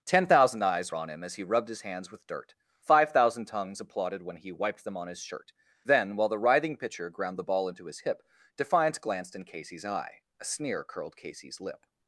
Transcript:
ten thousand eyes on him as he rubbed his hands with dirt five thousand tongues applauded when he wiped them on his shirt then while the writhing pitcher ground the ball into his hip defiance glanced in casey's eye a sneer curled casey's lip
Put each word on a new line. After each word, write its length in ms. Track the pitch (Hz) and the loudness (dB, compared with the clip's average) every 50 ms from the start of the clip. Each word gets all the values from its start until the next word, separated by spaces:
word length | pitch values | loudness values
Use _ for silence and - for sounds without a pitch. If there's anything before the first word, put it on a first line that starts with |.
| _ | _
ten 200 | - - 185 185 | 4 4 4 6
thousand 380 | 180 175 147 131 127 120 110 101 | 8 8 8 8 6 6 2 0
eyes 300 | 95 90 87 92 - 82 | 2 2 0 -4 -4 -6
on 140 | 80 80 80 | -8 -6 -8
him 140 | 78 82 | -10 -10
as 120 | 90 90 - | -10 -10 -10
he 80 | - | -10
rubbed 260 | 98 87 110 120 113 110 | -4 0 0 0 0 -2
his 120 | 113 - | -12 -12
hands 300 | - 101 90 92 92 90 | -10 -10 -10 -10 -10 -12
with 160 | 107 - _ | -18 -20 _
dirt 280 | - - 69 - _ _ _ _ _ _ _ | -10 -10 -10 -10 _ _ _ _ _ _ _
five 320 | _ - 156 151 151 151 | _ 6 6 6 6 6
thousand 320 | - 135 120 117 117 120 110 | 6 6 6 6 4 -2 -10
tongues 360 | - 110 104 95 95 101 - | -6 -6 -6 -6 -6 -8 -12
applauded 420 | 107 _ - 107 92 92 98 92 | -14 _ -6 -4 -4 -4 -4 -6
when 140 | 87 87 87 | -8 -12 -12
he 140 | 80 - 95 | -12 -12 -14
wiped 320 | 87 78 98 107 104 - | -6 -2 -2 -4 -4 -6
them 140 | - 107 98 | -10 -10 -8
on 120 | 90 87 90 | -8 -10 -10
his 120 | 87 - | -10 -12
shirt 320 | - - - - - - _ _ _ _ _ _ _ | -12 -12 -12 -12 -14 -18 _ _ _ _ _ _ _
then 300 | 123 143 127 101 98 104 | 4 4 4 4 0 0
while 120 | 101 107 107 | 0 2 2
the 100 | 110 104 | 2 2
writhing 380 | 107 120 131 151 151 160 143 | 4 4 4 4 4 0 -6
pitcher 340 | - 131 113 - - 87 87 | -6 -8 -10 -8 -8 -10 -10
ground 280 | 82 - 95 92 92 90 | -6 -6 -6 -4 -4 -6
the 60 | 87 | -4
ball 240 | 90 95 95 95 92 | 0 0 0 0 -2
into 180 | 90 - 90 | -6 -8 -14
his 140 | 80 76 - | -14 -14 -6
hip 220 | - 135 - - _ _ _ _ _ _ _ | -4 -4 -4 -4 _ _ _ _ _ _ _
defiance 440 | - 139 - - 170 156 160 151 - | -6 -2 2 2 2 2 2 -2 -2
glanced 360 | - 113 101 92 90 - - | -4 -4 -4 -4 -6 -10 -12
in 100 | 98 92 | -14 -14
casey's 400 | - - 82 78 - 87 82 87 | -12 -14 -14 -12 -12 -14 -10 -8
eye 360 | 104 101 87 - - - _ _ _ _ _ | -4 -4 -4 -6 -8 -14 _ _ _ _ _
a 60 | - | -10
sneer 400 | - - - 151 135 101 - - | -10 -8 -6 -4 -4 -4 -6 -6
curled 320 | - - 92 76 76 - | -8 -10 -10 -10 -10 -12
casey's 420 | - - 82 71 - - 67 - - | -12 -14 -14 -14 -14 -16 -18 -16 -10
lip 280 | 95 92 - _ _ _ _ _ _ | -10 -10 -10 _ _ _ _ _ _